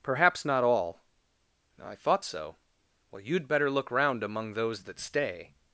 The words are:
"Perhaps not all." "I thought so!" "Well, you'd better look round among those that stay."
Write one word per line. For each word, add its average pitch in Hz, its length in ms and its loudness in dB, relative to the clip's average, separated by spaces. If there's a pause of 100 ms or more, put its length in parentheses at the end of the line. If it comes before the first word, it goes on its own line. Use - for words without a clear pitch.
"Perhaps 147 420 2
not 135 180 2
all." 104 380 2 (800)
"I 101 140 -14
thought 180 300 2
so!" 78 320 -8 (560)
"Well, 101 100 -14
you'd 139 260 -2
better 143 220 2
look 139 200 -2
round 123 340 2
among 107 300 -4
those 113 300 -2
that 92 160 -14
stay." 92 540 -6 (200)